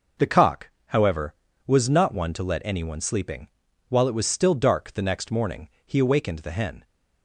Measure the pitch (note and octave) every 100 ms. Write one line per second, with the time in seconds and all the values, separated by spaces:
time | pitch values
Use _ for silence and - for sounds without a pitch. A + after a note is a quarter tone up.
0 | _ _ C#3 - A#2 C#2 - _ _ A#2
1 | G#2 D#2+ D2+ _ _ _ - C3+ A#2+ D3+
2 | F#3 F#2+ E2+ E2 F#2 D#2 G#2 F#2+ E2 D#2
3 | - A2 E2+ C2+ - _ _ _ _ B2
4 | C3 A2+ G#2 - F#3 D3 C3 E2+ - -
5 | G2 F#2 - A2+ G#2+ A#1+ D#2+ _ _ C#3
6 | B2+ C#3+ - E2 - E2+ G2 - _ _
7 | _ _